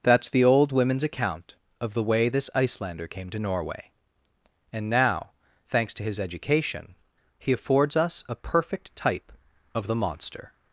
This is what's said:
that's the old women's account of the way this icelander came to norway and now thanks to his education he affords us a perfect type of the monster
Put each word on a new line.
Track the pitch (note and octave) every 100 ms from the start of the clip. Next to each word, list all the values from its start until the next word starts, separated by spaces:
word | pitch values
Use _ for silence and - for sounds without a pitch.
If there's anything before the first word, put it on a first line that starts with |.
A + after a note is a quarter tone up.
that's | - A#2+ -
the | C3
old | B2 C3+ C#3+
women's | C3 B2+ C3
account | D3 - G#2+ E2 - _ _ _
of | A#2
the | A2+
way | A2 A2+ A#2
this | C3+ -
icelander | C3 C3 - F#2+ E2+ E2
came | - F#2
to | G#2+
norway | G#2 F#2 D#2+ - - _ _ _ _ _ _ _ _
and | A2 G#2+
now | A#2+ C3 F2 - _ _ _ _
thanks | A#2+ A2
to | -
his | A2 G2+
education | F#2+ F2 - D#3 - E2+ - - _ _ _ _
he | -
affords | B2 - C3+ C#3+ D#3
us | E3+ - -
a | A#2+
perfect | - E3+ D#3+ G3 -
type | - C3+ F2+ _ - _ _ _
of | A2+ G#2
the | A2+
monster | F#2+ D#2 - - - _ _